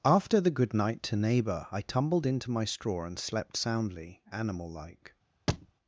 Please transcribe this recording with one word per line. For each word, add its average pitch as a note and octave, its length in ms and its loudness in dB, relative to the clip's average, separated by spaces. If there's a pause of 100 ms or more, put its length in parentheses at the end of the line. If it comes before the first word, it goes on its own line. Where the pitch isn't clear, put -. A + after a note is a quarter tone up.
After F#3+ 380 6
the F3+ 80 4
good B2+ 240 2
night G#2+ 300 2
to - 120 -2
neighbour, G#2+ 560 2
I G2+ 100 -4
tumbled D3+ 440 0
into C3 240 -2
my A2+ 160 0
straw F2+ 400 -4
and F2 140 -8
slept - 360 -6
soundly, F#2+ 760 -4
animal G2 360 -6
like. E2 460 -14 (760)